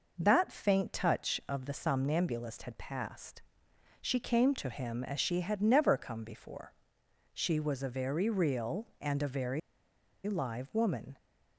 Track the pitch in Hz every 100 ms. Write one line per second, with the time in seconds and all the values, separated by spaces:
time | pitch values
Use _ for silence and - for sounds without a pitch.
0 | _ - 170 269 370 - - 196 185 -
1 | 175 120 - - - 139 135 - 165 135
2 | 135 151 135 117 117 - - - - 135
3 | 113 117 - - - _ _ _ _ _
4 | - 247 - 233 262 277 - - 120 117
5 | 127 147 - 180 175 202 208 262 277 135
6 | - 113 110 107 - - - _ _ _
7 | _ _ _ - - 156 151 131 135 127
8 | 131 151 214 202 160 123 113 165 233 _
9 | 147 143 143 131 127 135 - _ _ _
10 | _ _ 202 190 127 113 131 214 226 123
11 | 120 139 _ _ _